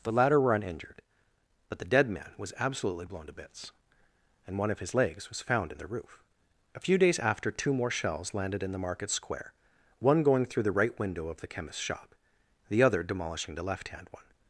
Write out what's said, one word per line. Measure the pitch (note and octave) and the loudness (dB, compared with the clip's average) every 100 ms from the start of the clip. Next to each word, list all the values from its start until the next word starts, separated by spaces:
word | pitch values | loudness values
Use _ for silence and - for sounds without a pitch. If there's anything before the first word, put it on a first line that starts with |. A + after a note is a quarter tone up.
The | A#2 | 0
latter | A#2 C3+ D3 | 4 6 6
were | C3 | 6
uninjured, | G#2+ G2 D#2+ - - _ _ _ _ _ _ _ | 2 0 -8 -12 -20 _ _ _ _ _ _ _
but | - | -12
the | |
dead | F2+ B2+ C3 | 2 4 4
man | F2 - | -2 -10
was | - G2+ - | -12 -12 -4
absolutely | B2+ C3+ G#2+ F2 | -4 -2 -4 -4
blown | F2 F2+ D2+ | -8 -12 -14
to | |
bits, | D#2+ D2 - - _ _ _ _ _ _ _ - | -16 -16 -16 -18 _ _ _ _ _ _ _ -8
and | G2 | -2
one | G#2 | 0
of | G2+ | -2
his | G2 | 0
legs | B2 A2 D2+ - | 2 2 -2 -12
was | - | -12
found | - A#2+ E2 | -2 -2 -2
in | - | -8
the | E2+ | -8
roof. | A2+ - - _ _ _ _ _ | -8 -10 -20 _ _ _ _ _
A | - | -8
few | - F#3 | 0 4
days | F3+ E3+ | 6 4
after | A2+ G#2+ A2+ | 0 0 -2
two | - D3 | -2 0
more | C3+ A#2+ | 0 0
shells | - G2 D#2 F2+ | -2 -2 -2 -4
landed | G#2 F#2+ G2 | -4 -2 -2
in | F#2+ | -2
the | F#2+ | -2
market | F2+ F2+ G2+ | -4 -4 -4
square, | - - D#2 - _ _ _ _ _ | -6 -4 -8 -8 _ _ _ _ _
one | B2 D#3+ | 4 6
going | C#3+ C3 B2 | 6 4 2
through | - | 0
the | G#2 | 2
right | F#2+ A2+ - | 4 2 0
window | G2+ E2+ D#2+ | -4 -4 -6
of | D#2+ | -8
the | - | -10
chemist's | - D2+ - | -10 -10 -8
shop, | - - - _ _ _ _ _ _ | -6 -6 -10 _ _ _ _ _ _
the | G#2+ | 6
other | C3 F#2+ | 6 4
demolishing | F2 F#2+ E2 E2 - | -2 -4 -4 -8 -8
the | D#2+ | -6
left | F2+ F#2 - | -4 -6 -8
hand | - - | -16 -18
one. | - _ _ | -20 _ _